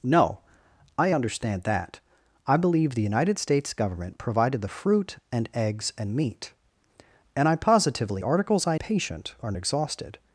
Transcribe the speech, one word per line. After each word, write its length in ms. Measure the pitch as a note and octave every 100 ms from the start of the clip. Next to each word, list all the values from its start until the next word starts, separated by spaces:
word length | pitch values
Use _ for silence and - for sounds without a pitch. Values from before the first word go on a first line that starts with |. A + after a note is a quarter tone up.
"No. 360 | B2+ - E2+ - _ _ _ _ _ -
I 160 | F3+
understand 520 | D#3+ A2+ - A2+ G2
that. 360 | A2 G2 F2 - _ _ _ _ -
I 80 | D3
believe 380 | F3+ E3 D#3
the 80 | A#2+
United 340 | G#2 A2 E3+ G3+
States 360 | - C#3+ -
Government 440 | - G#2 F2 F2 -
provided 440 | - A2+ A#2+ B2+
the 80 | G2+
fruit 480 | - G3 G#3 F#3+ - _
and 180 | A#2+ A2+
eggs 380 | A#2+ A2 G#2+ - -
and 180 | G#2
meat. 380 | A#2+ C3+ - - _ _ _ _ - _ _ _
And 120 | - D3+
I 80 |
positively 680 | D#3+ - A3 D#3 - G#2 G2
articles 440 | G2 E3+ G3 G#3 -
I 120 |
patient 600 | D#3+ - G#3+ - - - -
are 100 | A2+ F#2+
exhausted. 640 | F2+ C#3+ D3+ - - - _